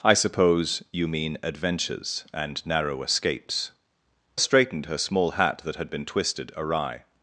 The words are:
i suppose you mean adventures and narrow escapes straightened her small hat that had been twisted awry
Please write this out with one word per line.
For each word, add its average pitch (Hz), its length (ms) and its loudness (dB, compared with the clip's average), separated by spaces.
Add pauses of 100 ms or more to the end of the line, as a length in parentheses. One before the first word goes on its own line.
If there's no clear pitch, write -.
i 110 120 8
suppose 87 640 4 (100)
you 85 160 0
mean 78 360 -2
adventures 82 880 -4
and 73 320 -8
narrow 76 380 -2
escapes - 680 -4 (680)
straightened 127 480 4
her 80 120 -4
small 90 340 0
hat 90 320 2
that 78 120 -4
had 80 140 -8
been 73 160 -6
twisted - 480 -4
awry 78 480 -4 (200)